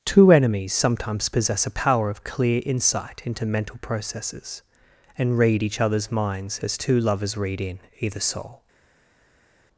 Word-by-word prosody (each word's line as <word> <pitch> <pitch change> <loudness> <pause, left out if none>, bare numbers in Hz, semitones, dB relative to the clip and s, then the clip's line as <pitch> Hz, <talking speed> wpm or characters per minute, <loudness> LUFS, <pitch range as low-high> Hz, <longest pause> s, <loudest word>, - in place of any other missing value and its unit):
Two 195 -3 +9
enemies 110 - +4
sometimes 110 -5 0
possess 110 -2 +1
a - - -8
power 115 -6 +2
of 105 - -10
clear 120 -2 0
insight 130 -4 0
into 115 -2 -5
mental 110 +1 -4
processes, 110 -4 -7 0.6
and 125 -2 0
read 115 -2 +3
each 105 +1 -3
other's 110 -1 0
minds 100 -2 -4
as 105 0 -3
two 130 -3 +1
lovers 105 -1 -1
read 95 -2 -5
in 95 -1 -7 0.2
either 105 -3 -5
soul. - - -3
110 Hz, 145 wpm, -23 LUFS, 100-120 Hz, 0.6 s, Two